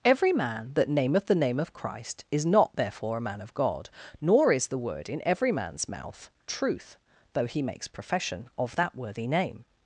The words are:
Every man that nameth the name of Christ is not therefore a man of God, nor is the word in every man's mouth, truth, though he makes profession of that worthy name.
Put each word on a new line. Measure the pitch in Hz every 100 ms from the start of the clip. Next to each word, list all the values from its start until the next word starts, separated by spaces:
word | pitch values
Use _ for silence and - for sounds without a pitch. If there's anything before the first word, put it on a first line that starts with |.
Every | 240 254 370
man | 320 127 113 120
that | 147 135
nameth | 147 131 180 -
the |
name | 185 131 127
of | 160
Christ | - - 113 117 - -
is | 151
not | 160 208 -
therefore | - 101 - 110 113
a |
man | 117 104
of | 110
God, | - 127 73 - - - -
nor | 156 233 302
is | 131 -
the | 131
word | 120 76 78
in | 147
every | - 175 254
man's | 160 87 - -
mouth, | - - - - _ -
truth, | - 262 151 - - _ _ _
though | -
he | 120 151
makes | 131 - -
profession | - - 180 - 90 120 -
of | 123 -
that | 175
worthy | - 117 101 117
name. | 160 175 - - _